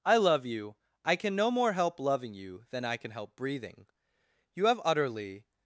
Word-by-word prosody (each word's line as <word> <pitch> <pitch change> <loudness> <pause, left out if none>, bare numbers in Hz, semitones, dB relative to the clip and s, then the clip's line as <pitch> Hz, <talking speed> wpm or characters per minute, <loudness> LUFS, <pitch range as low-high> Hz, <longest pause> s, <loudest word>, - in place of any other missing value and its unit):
I 230 - +7
love 160 - +4
you; 105 -3 -7 0.3
I 165 +2 +5
can 200 +2 -2
no 215 +4 +3
more 245 -3 +3
help 175 -2 0
loving 135 -4 -1
you 95 +1 -15
than 125 -1 -5
I 120 0 -1
can 120 0 -12
help 105 -2 -12
breathing. 135 +2 -7 0.7
You 190 - +1
have 240 +2 +5
utterly 110 -10 -1
135 Hz, 190 wpm, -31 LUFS, 110-180 Hz, 0.7 s, I